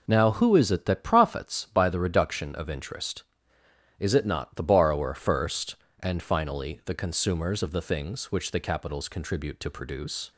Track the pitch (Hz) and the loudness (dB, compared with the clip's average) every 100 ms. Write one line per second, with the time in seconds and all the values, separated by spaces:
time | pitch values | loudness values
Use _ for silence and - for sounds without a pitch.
0 | - 110 110 107 240 196 104 92 - 95 | 4 6 6 4 6 6 6 0 0 -2
1 | - 226 220 - - - - 98 90 87 | 4 4 4 0 -10 -10 0 2 2 2
2 | 90 87 82 - 76 71 80 73 - - | 2 2 2 -4 -8 -8 -8 -8 -10 -10
3 | - - _ _ _ _ _ _ _ _ | -10 -10 _ _ _ _ _ _ _ _
4 | 101 127 104 80 - - 82 95 80 73 | 2 2 2 -4 -4 -6 4 6 6 2
5 | 67 67 - 71 78 - - - _ _ | -4 -4 -2 0 -2 -6 -10 -12 _ _
6 | 95 87 - 82 76 71 69 - - 90 | -4 -4 -2 -2 -2 -6 -8 -8 -8 -6
7 | 87 - - 85 85 104 87 85 - 80 | -6 -4 -2 -2 -2 -4 -4 -4 -4 -6
8 | 73 127 - 95 - 90 - 80 76 73 | -4 -10 -6 -6 -4 -6 -4 -6 -4 -8
9 | - - 78 85 73 69 - - 62 67 | -8 -10 -6 -6 -6 -8 -10 -10 -10 -8
10 | 73 - - | -8 -10 -12